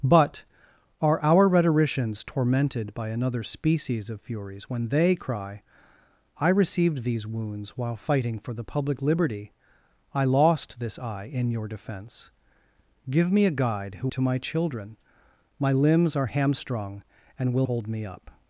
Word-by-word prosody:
But) 150 +2 +5 0.6
are 155 +1 +3
our 170 +6 +7
rhetoricians 155 - +3
tormented 130 -5 0
by 110 0 -6
another 120 +1 -2
species 130 -6 -2
of 110 -2 -9
Furies 100 -4 -10
when 120 -2 -3
they 165 +9 +4
cry, 105 - -7 0.8
"I 160 - +3
received 175 -7 +2
these 115 -3 -3
wounds 105 -2 -7
while 120 -2 -4
fighting 120 0 -1
for 115 +4 -9
the 120 0 -7
public 140 +2 -3
liberty; 140 - 0 0.6
I 140 -1 +1
lost 145 0 +3
this 115 -3 -5
eye 110 -5 -8
in 125 -3 -1
your 110 -2 -4
defense: 110 +2 -12 0.8
give 170 +5 +3
me 205 +1 +5
a 195 - +3
guide 105 - -2
who 130 - -2
to 130 - -4
my 130 0 +1
children, 120 -8 -4 0.6
my 135 -1 +1
limbs 150 +3 +4
are 135 - +1
hamstrung 120 -7 -2 0.4
and 125 -1 -1
will 130 +1 +2
hold 120 -4 -2
me 110 -1 -5
up!" 90 -2 -14
125 Hz, 150 wpm, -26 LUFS, 110-150 Hz, 0.8 s, our